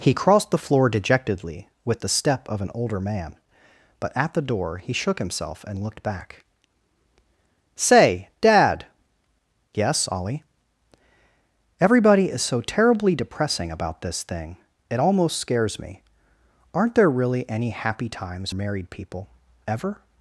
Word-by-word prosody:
He 135 -3 +4
crossed 210 +2 +4
the 175 - +2
floor 135 -4 +3
dejectedly, 105 -6 -1 0.2
with - - -2
the - - -6
step - - +1
of 105 - -5
an 100 -2 -7
older 115 -3 -4
man, 95 -5 -6 0.6
but - - -5
at 165 - -1
the 165 - 0
door 100 - -4
he 125 +7 -8
shook 195 - -1
himself 95 -7 -6
and 105 -1 -9
looked 110 +2 -9
back. 105 -4 -9 1.3
'Say, 90 +2 +6
dad!' 220 -3 +5 0.9
'Yes, - - +1
Ollie.' 100 +12 -6 1.4
'Everybody 210 -7 +6
is 125 - -4
so 125 -1 0
terribly 215 - +3
depressing 135 - -3
about 80 -1 -7
this - - -5
thing, 85 0 -10 0.3
it 115 - -3
almost 175 0 +2
scares 115 -6 -1
me. - - -15 0.7
Aren't 230 +4 0
there 215 -7 +7
really 125 -2 -1
any 115 +2 -4
happy 110 +2 -5
times 95 -2 -9
married 95 -2 -6
people, 95 -1 -13 0.4
ever? 190 - -5
115 Hz, 140 wpm, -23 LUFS, 95-165 Hz, 1.4 s, there